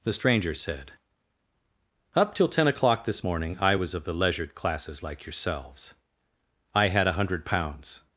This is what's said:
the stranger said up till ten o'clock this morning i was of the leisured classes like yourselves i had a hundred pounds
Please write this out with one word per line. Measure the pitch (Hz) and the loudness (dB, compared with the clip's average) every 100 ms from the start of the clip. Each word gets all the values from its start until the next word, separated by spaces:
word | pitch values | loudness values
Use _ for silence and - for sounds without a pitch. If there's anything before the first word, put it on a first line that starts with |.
the | - | -2
stranger | 101 127 117 87 | 0 2 2 0
said | 76 - 69 67 - _ _ _ _ _ _ _ _ _ _ _ | -4 -6 -8 -10 -20 _ _ _ _ _ _ _ _ _ _ _
up | 170 202 | 0 0
till | - 170 | 2 2
ten | - 147 | 4 2
o'clock | 139 127 113 | 4 4 4
this | - - | 0 -4
morning | 92 85 82 87 | -2 -2 -2 0
i | 95 | 2
was | 98 87 87 | 2 0 -4
of | |
the | 80 | -6
leisured | 85 92 85 78 | 0 0 0 -8
classes | - 90 78 - 73 | -4 -4 -4 -8 -10
like | 78 73 - | -10 -10 -12
yourselves | - 92 76 67 - - _ _ _ _ _ _ _ _ | -6 -4 -6 -10 -16 -18 _ _ _ _ _ _ _ _
i | 107 104 | 2 4
had | 101 95 | 4 2
a | |
hundred | 85 98 90 | 2 -2 -4
pounds | - 95 78 71 - - _ | -2 -2 -2 -8 -16 -18 _